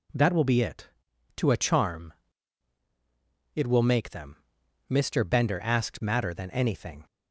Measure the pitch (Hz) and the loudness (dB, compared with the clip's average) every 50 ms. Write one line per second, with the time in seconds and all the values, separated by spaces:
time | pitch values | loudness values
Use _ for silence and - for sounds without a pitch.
0 | _ _ - 123 139 170 175 170 143 123 127 120 117 82 - - - _ _ _ | _ _ 0 2 2 2 4 2 4 4 4 4 2 0 -4 -12 -20 _ _ _
1 | _ _ _ _ _ _ _ - - 143 120 - - - 170 147 110 87 82 80 | _ _ _ _ _ _ _ 0 2 2 2 2 2 0 2 2 2 0 -4 -8
2 | 85 80 - _ _ _ _ _ _ _ _ _ _ _ _ _ _ _ _ _ | -14 -16 -18 _ _ _ _ _ _ _ _ _ _ _ _ _ _ _ _ _
3 | _ _ _ _ _ _ _ _ _ _ _ 156 135 120 123 120 117 120 123 120 | _ _ _ _ _ _ _ _ _ _ _ -4 0 2 2 4 4 4 2 2
4 | - - - - 151 - - _ _ _ _ _ _ _ _ _ _ _ 131 139 | 0 -4 -14 -12 -14 -14 -18 _ _ _ _ _ _ _ _ _ _ _ -2 0
5 | 139 - - 131 107 85 - 123 120 101 98 87 107 113 120 117 110 - - - | 0 0 -2 -2 0 2 2 0 2 0 -2 -4 -2 -2 -2 -2 -2 -6 -8 -6
6 | 110 101 110 123 107 90 85 - 95 92 - 131 127 117 95 - - 87 78 71 | -4 -2 -2 -2 -2 -4 -6 -6 -10 -6 -2 -2 0 0 -2 -4 -10 -14 -14 -14
7 | 76 _ _ _ _ _ | -20 _ _ _ _ _